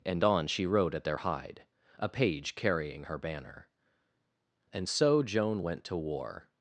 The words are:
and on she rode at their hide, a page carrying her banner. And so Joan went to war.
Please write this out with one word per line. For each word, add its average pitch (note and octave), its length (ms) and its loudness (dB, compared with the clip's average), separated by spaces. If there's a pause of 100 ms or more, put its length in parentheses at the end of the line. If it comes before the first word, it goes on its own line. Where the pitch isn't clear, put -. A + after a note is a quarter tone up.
and F#2 180 2
on F#2+ 240 4
she F#2+ 180 0
rode F2+ 300 4
at D#2 80 -4
their D2+ 160 0
hide, - 480 -6 (340)
a G#2 100 -2
page E2 460 0
carrying D2+ 500 -2
her D2+ 140 -6
banner. D2+ 500 -10 (1040)
And F#2 160 -4
so D3 340 4
Joan G#2+ 400 0
went E2+ 240 -4
to F#2 100 -4
war. C#2 540 -6 (120)